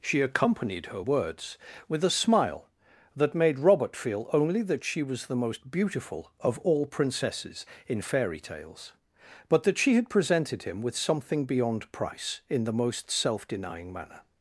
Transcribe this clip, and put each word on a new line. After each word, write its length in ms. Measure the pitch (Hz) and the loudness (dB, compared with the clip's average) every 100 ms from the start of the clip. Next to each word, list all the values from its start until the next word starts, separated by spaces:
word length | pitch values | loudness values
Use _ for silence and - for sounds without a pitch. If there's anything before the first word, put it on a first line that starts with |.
She 200 | - 147 | 0 0
accompanied 640 | 135 - 233 226 110 90 - | 2 2 2 2 -2 -6 -8
her 160 | 101 | -6
words 580 | 98 139 85 - - - - - - | 0 0 0 -6 -14 -16 -20 -20 -6
with 160 | 160 | 0
a 60 | 180 | 2
smile 580 | - - 220 113 73 _ _ _ _ _ 135 | 2 4 4 4 -4 _ _ _ _ _ 0
that 180 | 147 | 0
made 240 | 170 165 131 | 4 4 6
Robert 380 | 160 185 117 - | 6 6 4 -2
feel 340 | 120 104 117 | -4 -2 2
only 300 | 151 151 202 | 2 4 0
that 220 | 196 147 | 0 -2
she 180 | - 165 | -2 -4
was 240 | 139 127 - | -2 -4 -4
the 100 | 127 | -2
most 340 | 120 110 131 | -2 -4 -6
beautiful 600 | 170 202 127 - 78 - _ | -2 -2 -2 -6 -10 -12 _
of 180 | 131 113 | -2 0
all 260 | 180 151 143 | 2 2 0
princesses 800 | - 139 - 117 - - - - - - | 0 0 0 -4 -4 -12 -14 -16 -18 -6
in 140 | 110 | -4
fairy 400 | - 139 107 78 | 0 0 0 -4
tales, 520 | - 78 78 78 - _ _ _ - - _ | -10 -12 -14 -16 -20 _ _ _ -20 -20 _
but 160 | 160 | 4
that 120 | 196 - | 4 2
she 180 | 285 | 4
had 140 | 233 240 | 4 4
presented 540 | 208 156 170 151 107 | 0 2 2 0 -6
him 180 | 98 90 | -6 -4
with 160 | 120 - | -4 -2
something 480 | - 156 - 156 | 0 -2 0 -2
beyond 460 | 139 127 117 110 - | 0 0 2 -2 -6
price 500 | - 90 - - - _ | -6 -6 -6 -10 -10 _
in 160 | 135 | -2
the 80 | 113 | 0
most 380 | 113 120 - - | 0 0 -2 -6
self 380 | - 135 107 - | -2 0 -2 -4
denying 440 | 104 92 85 90 | -8 -6 -10 -10
manner. 300 | 90 73 - _ _ | -12 -12 -18 _ _